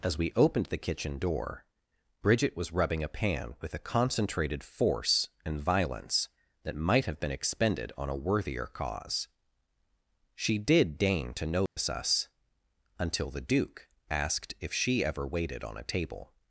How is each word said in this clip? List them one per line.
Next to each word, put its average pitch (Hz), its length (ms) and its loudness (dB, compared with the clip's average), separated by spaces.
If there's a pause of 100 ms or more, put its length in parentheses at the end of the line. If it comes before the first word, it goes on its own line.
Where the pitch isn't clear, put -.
As 85 140 0
we 82 180 0
opened 127 320 4
the - 100 -4
kitchen 76 420 -4
door 78 460 -2 (560)
Bridget 120 340 4
was 82 160 -4
rubbing 80 320 2
a 76 40 -2
pan 71 540 -2
with 82 120 -8
a - 60 -8
concentrated 98 840 0
force - 680 0 (160)
and 78 140 -2
violence 73 720 0 (340)
that 73 120 -6
might 90 300 4
have 76 140 -4
been 71 120 -2
expended 69 680 0
on 69 120 -2
a 69 60 0
worthier 71 520 0
cause. - 600 -6 (1080)
She - 220 0
did 104 400 4
deign 82 360 2
to - 120 -4
notice 87 440 0
us - 400 0 (720)
until 82 320 -2
the 67 100 -6
Duke - 460 0 (220)
asked 73 500 -2
if 78 120 -6
she 127 320 0
ever 73 220 -2
waited 69 380 -4
on 53 140 -8
a 58 60 -10
table. 78 500 -4 (180)